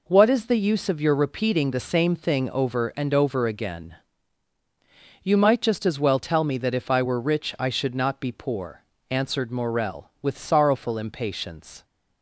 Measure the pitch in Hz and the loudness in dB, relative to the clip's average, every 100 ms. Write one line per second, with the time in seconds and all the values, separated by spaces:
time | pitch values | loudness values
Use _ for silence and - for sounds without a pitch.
0 | _ 190 214 262 - 233 202 214 - 156 | _ 6 6 4 0 0 2 0 -2 0
1 | 151 143 147 - 220 175 139 127 - 170 | 2 2 0 0 0 2 0 -2 0 2
2 | 170 170 - 139 127 - 131 123 117 - | 2 0 0 0 -2 -2 -2 0 -4 -4
3 | 147 143 143 131 117 107 104 85 82 - | 0 2 2 0 -2 -2 -6 -6 -12 -18
4 | _ _ _ _ _ _ _ _ _ _ | _ _ _ _ _ _ _ _ _ _
5 | - - 185 202 202 240 - 202 185 139 | -20 -10 0 4 4 4 0 0 -2 2
6 | 143 131 - 165 156 131 127 123 - 131 | 2 2 2 0 0 -2 -2 -2 0 0
7 | 127 123 127 151 - - 131 - 135 127 | 0 -2 0 -2 -4 -4 -4 -2 -4 -2
8 | 135 135 127 - - 107 87 - _ _ | -4 -2 -8 -6 -6 -6 -6 -14 _ _
9 | _ 131 135 147 120 123 120 117 104 76 | _ -4 -2 -4 -4 -4 -2 -2 -2 -6
10 | - _ 143 - - 156 147 131 - 113 | -18 _ -6 -6 2 4 4 2 -2 -4
11 | 110 - 113 - - 80 - - _ _ | -6 -6 -6 -6 -10 -12 -18 -20 _ _
12 | _ _ | _ _